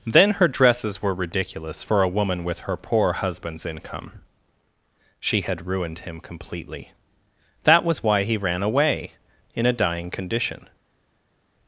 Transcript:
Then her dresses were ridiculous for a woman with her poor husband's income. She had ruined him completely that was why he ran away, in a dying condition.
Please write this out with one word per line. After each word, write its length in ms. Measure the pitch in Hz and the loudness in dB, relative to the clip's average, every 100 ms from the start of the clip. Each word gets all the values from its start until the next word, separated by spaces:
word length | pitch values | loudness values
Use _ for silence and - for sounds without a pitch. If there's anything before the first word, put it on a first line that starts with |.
Then 260 | - 135 202 | 4 4 4
her 160 | 202 170 | 4 2
dresses 540 | - 127 117 107 95 | 6 4 6 -2 -2
were 120 | 101 | -2
ridiculous 720 | 92 87 95 92 82 80 - | -2 -2 -2 -4 -6 -8 -8
for 200 | - 104 | 0 2
a 80 | 92 | 4
woman 340 | 95 101 90 | 2 0 0
with 160 | 87 85 | -2 -4
her 180 | - 87 | -4 -6
poor 360 | - 113 98 | 0 2 2
husband's 520 | 87 95 85 85 80 | 2 -2 -4 -8 -6
income. 560 | 87 80 - 82 - - - _ _ _ _ _ _ _ _ _ | -8 -8 -10 -12 -12 -18 -20 _ _ _ _ _ _ _ _ _
She 220 | - 107 | -2 0
had 260 | 95 87 87 | 0 -4 -2
ruined 320 | 95 85 80 | -4 -4 -6
him 200 | - 80 | -10 -10
completely 720 | - 85 - 87 80 76 - _ _ _ _ _ _ _ | -12 -14 -8 -10 -8 -12 -12 _ _ _ _ _ _ _
that 180 | - 170 | 4 4
was 180 | 170 165 | 4 0
why 220 | 110 101 | 2 2
he 140 | 104 107 | 2 0
ran 260 | 98 90 | 0 0
away, 500 | 101 127 151 92 - _ _ _ _ | 0 2 0 0 -6 _ _ _ _
in 120 | - | 0
a 80 | 120 | 0
dying 360 | 120 90 85 85 | 2 0 0 -6
condition. 600 | - 92 - - - - _ _ _ _ _ _ _ _ _ | -6 -4 -2 -4 -8 -16 _ _ _ _ _ _ _ _ _